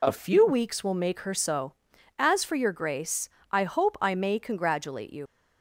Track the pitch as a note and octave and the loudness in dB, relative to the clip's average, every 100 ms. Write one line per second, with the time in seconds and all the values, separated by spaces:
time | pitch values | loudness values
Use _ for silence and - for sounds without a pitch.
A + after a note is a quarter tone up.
0 | C3 - - E4+ A4 B3+ A#3 - G3 F#3 | 0 0 2 6 6 4 0 -4 -2 0
1 | F3 F#3 G3 F#3+ - D3 C3+ _ _ _ | -2 -4 -6 -4 -2 -2 -4 _ _ _
2 | _ - C#4+ F#4+ - D4+ A#3 F3 D#3+ C#3 | _ 0 2 2 0 0 0 0 -4 -4
3 | D#3+ - - _ _ G3 F#3 - G4+ - | -4 -6 -6 _ _ 0 0 2 0 0
4 | G3 F#3 G3 G#3+ - G3+ E3+ D3+ D3+ C3 | -2 0 0 -2 -4 -2 0 0 -4 -8
5 | G#2 D3 C#3 _ _ _ | -10 -12 -14 _ _ _